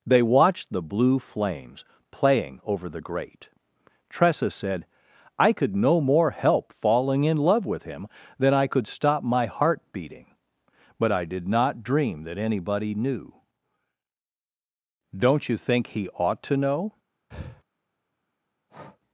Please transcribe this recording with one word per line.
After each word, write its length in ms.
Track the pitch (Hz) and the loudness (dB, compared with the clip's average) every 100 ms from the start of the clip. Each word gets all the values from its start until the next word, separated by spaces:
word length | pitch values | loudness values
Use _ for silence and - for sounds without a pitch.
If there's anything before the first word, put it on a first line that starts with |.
They 180 | - 123 | 4 4
watched 480 | 117 131 175 185 - | 6 4 4 2 -6
the 100 | 95 | -6
blue 380 | 80 101 123 135 | -4 0 2 2
flames 680 | - 107 104 76 64 67 - _ _ | -2 -4 -4 -4 -12 -20 -20 _ _
playing 500 | - 139 131 73 65 | 0 2 2 0 -10
over 260 | - 98 87 | -4 -4 -4
the 120 | 80 | -10
grate. 480 | 76 85 - _ - _ _ _ _ _ _ | -6 -6 -8 _ -20 _ _ _ _ _ _
Tressa 400 | - 175 156 107 | 2 2 2 -4
said: 360 | - 98 92 - _ _ _ _ - | -4 -6 -6 -8 _ _ _ _ 2
"I 160 | 180 | 2
could 220 | 220 131 | 2 -2
no 260 | 98 123 170 | 2 2 2
more 300 | 135 147 160 | 4 2 2
help 420 | - 139 165 - | 2 2 2 -2
falling 500 | - 107 117 135 135 | -2 2 2 2 0
in 140 | 147 156 | 2 2
love 300 | 151 226 156 | 2 0 0
with 160 | 85 | -6
him 240 | 85 73 95 - - - | -8 -12 -14 -16 -20 0
than 140 | 135 | 2
I 120 | 139 | 4
could 220 | 139 135 110 | 2 0 -2
stop 360 | - 147 147 | -2 0 0
my 220 | 127 123 | 0 0
heart 360 | 113 - 156 156 _ | -2 0 0 0 _
beating... 440 | 101 80 127 - _ _ _ _ _ _ _ | -12 -12 -16 -20 _ _ _ _ _ _ _
But 140 | 113 | 0
I 140 | 95 | 0
did 220 | 85 92 90 | -2 -6 0
not 360 | 113 131 131 | 0 0 -2
dream 420 | 110 143 131 78 | -2 0 0 -4
that 140 | 80 87 | -8 -4
anybody 580 | 110 104 87 104 107 | -2 -2 -2 -4 -4
knew." 460 | 104 131 117 65 _ _ _ _ _ _ _ _ _ _ _ _ _ _ _ _ _ _ | -4 -4 -4 -10 _ _ _ _ _ _ _ _ _ _ _ _ _ _ _ _ _ _
"Don't 360 | 98 123 143 - | 0 2 2 0
you 80 | 113 | -4
think 300 | - 123 - | 0 0 0
he 200 | 110 92 | -6 -6
ought 320 | - 90 110 | -2 -2 -2
to 120 | - | -2
know?" 380 | 139 139 143 214 _ _ _ _ - - - _ _ _ _ _ _ _ _ _ _ _ - 147 _ _ | 0 0 -2 -6 _ _ _ _ -14 -14 -16 _ _ _ _ _ _ _ _ _ _ _ -20 -20 _ _